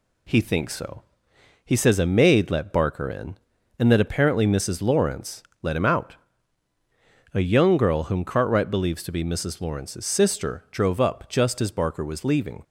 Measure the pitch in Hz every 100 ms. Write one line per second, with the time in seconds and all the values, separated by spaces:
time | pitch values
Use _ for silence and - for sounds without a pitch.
0 | _ _ - 123 - 87 69 - - -
1 | _ _ _ _ _ _ _ 123 127 95
2 | 87 98 170 127 87 80 98 87 78 -
3 | 69 50 55 98 _ _ _ - 120 113
4 | 104 - 143 107 107 98 - 85 101 147
5 | 82 65 - - _ _ 85 78 107 160
6 | - - _ _ _ _ _ _ _ _
7 | _ _ _ 101 90 117 180 170 104 78
8 | 78 92 85 123 127 110 95 101 90 82
9 | - 85 82 85 87 - 85 73 67 -
10 | - - 202 - 73 - _ - 98 90
11 | 117 - - - 123 - 104 - 82 -
12 | 76 78 127 147 87 53 -